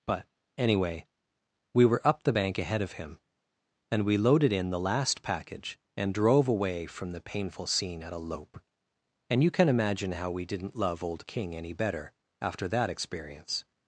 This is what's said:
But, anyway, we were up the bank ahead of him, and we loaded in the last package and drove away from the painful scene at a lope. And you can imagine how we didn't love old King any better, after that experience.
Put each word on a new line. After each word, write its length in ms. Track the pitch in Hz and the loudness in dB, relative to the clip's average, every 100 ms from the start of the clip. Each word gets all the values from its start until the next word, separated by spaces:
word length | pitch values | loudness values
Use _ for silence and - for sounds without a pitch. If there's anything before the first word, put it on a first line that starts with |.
But, 200 | - 92 - _ _ - | -2 -4 -6 _ _ 0
anyway, 480 | 120 101 87 85 - _ _ _ _ _ _ | 2 4 2 -4 -14 _ _ _ _ _ _
we 120 | 123 | 6
were 200 | 120 120 | 6 6
up 180 | 143 156 | 2 2
the 100 | - | 0
bank 260 | 110 98 92 | 2 0 -2
ahead 240 | 87 107 | -2 -2
of 120 | 95 | -2
him, 260 | - 80 80 _ _ _ _ _ _ _ | -6 -12 -14 _ _ _ _ _ _ _
and 160 | 110 101 | 0 2
we 120 | 104 | 4
loaded 340 | 113 156 143 | 6 6 4
in 180 | 98 92 | 2 0
the 100 | 90 | -2
last 420 | 92 117 135 - | 0 0 -2 -4
package 580 | - 87 - 87 - - _ - | -4 -6 -6 -14 -14 -16 _ -6
and 180 | 101 | -4
drove 340 | 98 110 139 127 | 2 6 6 4
away 380 | 107 98 87 80 | 0 0 -4 -8
from 260 | - 92 | -8 -8
the 100 | 87 | -8
painful 440 | - 104 95 - 87 | -8 -6 -6 -6 -4
scene 360 | - 98 85 | -4 -4 -8
at 120 | 82 | -8
a 60 | 85 | -8
lope. 420 | 82 76 73 - _ _ _ _ _ _ _ | -8 -8 -10 -20 _ _ _ _ _ _ _
And 120 | 120 | 2
you 80 | 170 | 4
can 180 | - 170 | 4 4
imagine 440 | 123 104 101 98 | 4 0 -2 -4
how 180 | 87 90 | -4 -4
we 140 | 90 | -4
didn't 320 | 90 98 95 - | -6 -6 -6 -2
love 260 | 95 85 | -2 -2
old 240 | 87 80 - | -6 -6 -8
King 280 | 123 92 | -8 -6
any 180 | 82 82 | -8 -10
better, 400 | 82 110 82 73 _ _ _ | -4 -4 -4 -10 _ _ _
after 260 | 95 - 92 | -8 -4 -4
that 220 | 113 110 | -2 -2
experience. 760 | 82 - 85 76 73 - - _ _ | -4 -8 -10 -10 -16 -10 -10 _ _